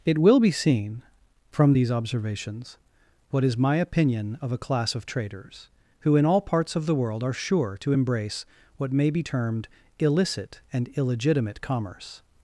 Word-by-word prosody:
It 160 -3 +2
will 210 - +8
be 220 -5 +5
seen, 120 -6 0 0.5
from 145 -2 +6
these 125 -2 +3
observations, 110 -1 -5 0.5
what 135 -1 +1
is 125 -3 +2
my 135 +3 +3
opinion 125 -10 0
of 130 -3 -5
a 125 - -2
class 120 -5 -2
of 115 - -8
traders 105 -7 -9 0.3
who 150 -1 +3
in 150 0 +5
all 190 +5 +5
parts 165 -4 -2
of 160 -2 -2
the 165 -2 +1
world 115 -2 -3
are 130 0 -2
sure 125 - -1
to 140 - 0
embrace 125 -6 -1 0.3
what 135 -1 -4
may 145 +2 +3
be 165 +2 -1
termed 115 -7 -4 0.3
illicit 160 +4 0
and 125 -2 -2
illegitimate 125 -3 0
commerce. 115 -9 -7
130 Hz, 170 wpm, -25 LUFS, 115-155 Hz, 0.5 s, will